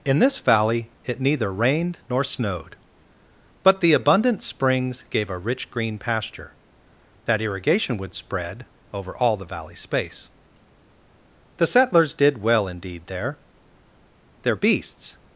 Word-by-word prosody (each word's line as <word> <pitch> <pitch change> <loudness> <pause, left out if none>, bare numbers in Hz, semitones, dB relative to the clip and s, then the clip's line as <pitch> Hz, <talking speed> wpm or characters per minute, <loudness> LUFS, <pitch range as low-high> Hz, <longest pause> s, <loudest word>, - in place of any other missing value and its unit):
In 135 -1 +2
this 270 - +4
valley 115 +1 +2
it 125 +1 -5
neither 135 -8 +1
rained 150 - +1
nor 130 +2 +1
snowed, 100 - -4 0.9
but 190 0 +5
the 170 -2 +6
abundant 215 +7 +4
springs 130 -1 -1
gave 105 -1 -1
a 90 - -5
rich 120 +8 -5
green 115 -3 -3
pasture, 110 -1 -4 0.7
that 110 -2 +2
irrigation 110 - 0
would 95 -1 -9
spread 95 +5 -6 0.3
over 100 -2 -7
all 120 -3 +2
the 95 -2 -10
valley - - -10
space. - - -4 1.3
The 165 - +3
settlers 170 - +5
did 145 -3 +4
well 110 -1 +2
indeed 90 -1 -10
there. - - -5 1.0
Their - - +2
beasts - - 0
120 Hz, 135 wpm, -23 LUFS, 100-145 Hz, 1.3 s, the